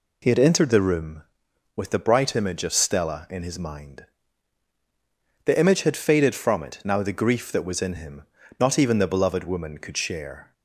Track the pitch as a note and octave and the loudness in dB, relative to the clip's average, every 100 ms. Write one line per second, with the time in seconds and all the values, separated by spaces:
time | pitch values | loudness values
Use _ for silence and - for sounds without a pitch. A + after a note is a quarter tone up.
0 | _ _ B2 A#2+ C#3+ E3+ D3+ A2+ F#2+ E2+ | _ _ 2 6 4 4 4 4 4 -2
1 | D#2 D#2 - _ _ _ _ - G2 G#2 | -6 -14 -20 _ _ _ _ -10 -4 -2
2 | A2 B2 C3+ A#2+ G2 E2+ E2+ - - F#2+ | 4 4 4 -2 -4 -4 -4 -2 0 0
3 | E2 D2+ E2 F#2 F2 E2+ E2+ D2+ C#2+ C2+ | -2 -8 -10 -10 -10 -10 -10 -12 -16 -20
4 | - _ _ _ _ _ _ _ _ _ | -20 _ _ _ _ _ _ _ _ _
5 | _ _ _ _ - D3+ F3 F#3+ D#3+ C#3+ | _ _ _ _ 0 4 4 4 0 -2
6 | - D3+ C#3 - - G2 C#2 - G2 G2+ | 2 4 4 2 0 0 -4 -10 -4 -2
7 | G2+ F#2 A2+ A#2+ - B2 F2 F2+ F#2+ F2+ | -2 0 0 0 -2 -4 -4 -4 -6 -6
8 | D#2+ C#2+ - _ - - B2+ D3 B2+ A2 | -12 -16 -20 _ -20 0 0 2 2 2
9 | F#2 F#2+ F#2+ F#2 - F2+ D#2 D2 - - | 2 2 0 0 -4 -6 -6 -12 -10 -8
10 | - F2 C#2+ C2+ - _ | -8 -8 -10 -16 -20 _